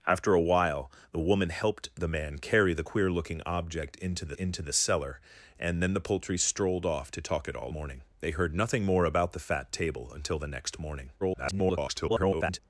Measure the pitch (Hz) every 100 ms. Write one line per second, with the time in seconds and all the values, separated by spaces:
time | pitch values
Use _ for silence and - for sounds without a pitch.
0 | - 87 - 90 82 90 87 71 69 -
1 | - 85 82 98 87 82 107 104 - -
2 | 82 80 76 71 - 110 95 82 82 110
3 | 95 85 82 82 - 87 82 82 73 -
4 | 92 87 78 - 92 87 73 - - 87
5 | 69 67 - - - - 87 85 90 98
6 | - 95 - 90 - - 95 90 87 73
7 | 69 - - 76 - 64 62 78 76 65
8 | - _ 80 85 85 82 117 127 98 92
9 | 85 87 87 87 - 76 67 - 82 71
10 | 60 76 73 78 73 65 - - 78 73
11 | 65 - 95 92 - 98 92 85 69 -
12 | - - 95 80 78 -